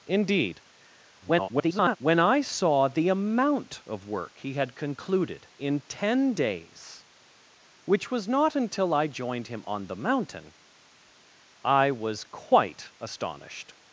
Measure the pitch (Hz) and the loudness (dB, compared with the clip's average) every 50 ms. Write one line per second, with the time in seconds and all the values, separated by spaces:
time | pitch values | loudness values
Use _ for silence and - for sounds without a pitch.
0 | _ - 180 202 208 175 202 185 120 90 80 - - - _ _ - - - - | _ 0 0 0 2 2 2 2 2 0 -4 -8 -18 -20 _ _ -20 -20 -20 -20
1 | - - - - - - 160 170 - - 113 139 147 165 175 208 190 240 226 - | -20 -20 -20 -16 0 2 2 2 2 2 -2 0 0 0 2 2 2 2 2 2
2 | - 156 165 170 170 190 247 294 269 - - - 196 165 147 135 135 131 123 165 | 2 4 4 6 6 6 4 2 0 -2 -4 0 2 2 4 4 4 2 2 2
3 | 160 185 190 196 202 214 220 240 262 294 294 226 - - - - - - 110 98 | 2 2 2 0 0 0 0 2 2 2 0 0 -4 -8 -14 -16 -8 -8 -8 -8
4 | 92 101 107 95 85 - - - - 135 131 143 135 127 - - 151 143 139 - | -6 -6 -4 -4 -4 -6 -12 -10 -10 -6 -2 -2 -2 -2 -4 -8 -6 -6 -6 -8
5 | - - 190 190 170 110 82 - - - - - 139 143 143 147 - - - - | -4 -2 0 0 0 -2 -6 -12 -14 -20 -14 -8 -2 -2 -2 -2 -4 -8 -6 -2
6 | 202 208 247 262 269 269 233 180 139 110 98 85 82 - - - - - - - | 0 0 2 2 2 0 0 0 0 0 -2 -4 -8 -14 -20 -20 -20 -20 -20 -20
7 | - _ _ - - - - - - _ - _ - - - - _ - 190 202 | -20 _ _ -20 -20 -20 -20 -20 -20 _ -20 _ -20 -20 -20 -14 _ 0 0 0
8 | - - 254 240 185 196 254 277 302 311 - 285 247 202 - - 190 175 156 147 | 2 -4 -4 -4 -2 0 0 2 2 2 2 0 -2 -2 -2 -2 0 2 2 0
9 | 156 151 127 - 127 120 123 120 117 113 120 107 - 90 104 101 98 87 95 92 | 0 0 -4 -6 -6 -4 -4 -6 -6 -8 -10 -10 -6 -6 -6 -6 -6 -8 -8 -4
10 | 127 214 269 262 185 - - 87 78 76 - - - - _ - - - _ _ | -2 0 0 0 -2 -4 -10 -14 -14 -16 -20 -20 -20 -20 _ -20 -20 -20 _ _
11 | _ - _ - - - - - - - - - - 127 139 139 139 139 135 117 | _ -20 _ -20 -20 -20 -20 -20 -20 -20 -20 -4 0 4 6 6 6 4 2 -2
12 | 110 113 110 104 - - - - - - 254 214 117 90 76 - - - - _ | -4 -6 -6 -6 -10 -14 -16 -18 0 4 4 6 6 4 -4 -12 -18 -20 -14 _
13 | 113 110 - - 113 87 76 71 73 71 - - - - - - - _ | -10 -10 -6 -6 -6 -6 -6 -10 -14 -16 -16 -16 -16 -18 -20 -20 -20 _